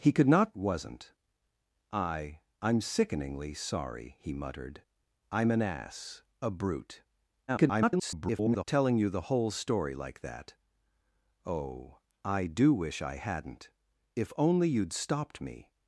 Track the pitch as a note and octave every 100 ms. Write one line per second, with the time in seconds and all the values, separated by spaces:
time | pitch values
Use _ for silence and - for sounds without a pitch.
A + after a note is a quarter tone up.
0 | D3 C#3 C3+ E3+ G#3+ G2 G2 E2+ G#1+ B1
1 | - _ _ _ _ _ _ _ _ G#2
2 | F2 D#2+ D2+ D#2 _ _ G#2+ A#2 - -
3 | A3 D2 C#2 C#2 D2+ D2 - F#2 C2+ A#1
4 | A#1+ - - C#2 C#2 C#2 C2 D2+ _ _
5 | _ _ _ G#2 A2+ A2+ G#2 D2+ G1+ -
6 | - - _ _ A#2+ F2 F#2+ D2 - -
7 | _ _ _ _ - B2+ D3 G2 A3+ F#3
8 | - E2 - A2+ G#2+ A2 F2+ C#3+ C3 A#2+
9 | G2+ F#2 - C3 A2 - - A2 D2 C2+
10 | C2+ - C2+ A#1+ - _ _ _ _ _
11 | _ _ _ _ - E2 C#2 B1 C2 -
12 | _ _ G2 G2 F#2 D#2+ D3 A#2+ D#2+ -
13 | C#2 C#2+ G#2+ E2 C#2 A#1 - _ _ _
14 | _ - G#2+ - D3+ F3 E3+ A#2+ F2+ -
15 | - D3 D3+ - C2+ A#1 - _